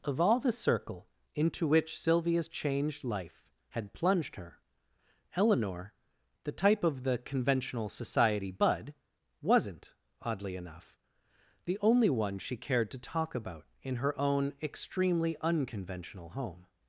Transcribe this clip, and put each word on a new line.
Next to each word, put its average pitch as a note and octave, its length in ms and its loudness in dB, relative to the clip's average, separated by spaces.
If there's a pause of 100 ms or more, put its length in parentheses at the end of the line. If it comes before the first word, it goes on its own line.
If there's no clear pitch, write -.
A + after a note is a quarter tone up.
Of C#3 160 -2
all G#3 200 4
the A#3+ 120 2
circle - 560 0 (280)
into D#3+ 320 0
which D#3+ 320 4
Sylvia's E3+ 500 2
changed C#3+ 540 -2
life G2 400 -4 (260)
had G#2+ 240 -6
plunged F3 420 0
her, - 240 -12 (760)
Eleanor, G#2+ 580 0 (500)
the D3 80 -4
type G#3 320 2
of C#3 200 0
the B2+ 160 0
conventional B2+ 680 -2
society G#2+ 640 0
bud, A2 440 0 (480)
wasn't, C#3+ 500 0 (280)
oddly G2+ 340 -4
enough, E2+ 420 -10 (680)
the F#3 160 -2
only A#3 280 6
one G#2 300 2
she - 180 -6
cared A#2 340 0
to - 60 -10
talk - 380 -4
about F#2+ 300 -8 (160)
in C3 140 -4
her C#3 220 -2
own C#3 440 0
extremely E3 800 0
unconventional G2 880 -2
home. F#2 360 -8 (220)